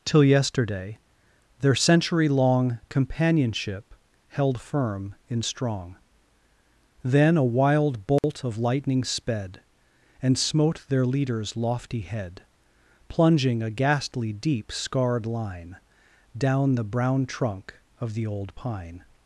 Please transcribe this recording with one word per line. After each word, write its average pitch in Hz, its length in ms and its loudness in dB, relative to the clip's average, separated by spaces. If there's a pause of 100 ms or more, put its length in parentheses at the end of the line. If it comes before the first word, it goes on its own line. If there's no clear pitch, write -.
Till 151 180 6
yesterday 113 760 2 (600)
their 135 160 4
century 165 520 2
long 127 520 2 (100)
Companionship 131 1040 0 (360)
held 139 300 -2
firm 104 560 -4 (140)
in 117 140 -2
strong, 98 560 -8 (1040)
Then 143 340 4
a 143 60 4
wild 135 640 2
bolt 143 360 0
of 113 140 -4
lightning 131 460 0
sped 101 580 -6 (600)
And 131 160 2
smote 156 520 0
their 131 160 2
leader's 123 520 -4
lofty 117 440 -4
head, 92 420 -10 (680)
Plunging 135 520 4
a 113 100 -4
ghastly 127 600 -2
deep 107 400 -4
scarred 123 540 -2
line 95 520 -8 (600)
Down 135 380 2
the 120 80 0
brown 127 420 0
trunk 104 480 -6 (260)
of 113 140 -6
the 113 120 -4
old 101 300 -6
pine. 90 500 -10 (240)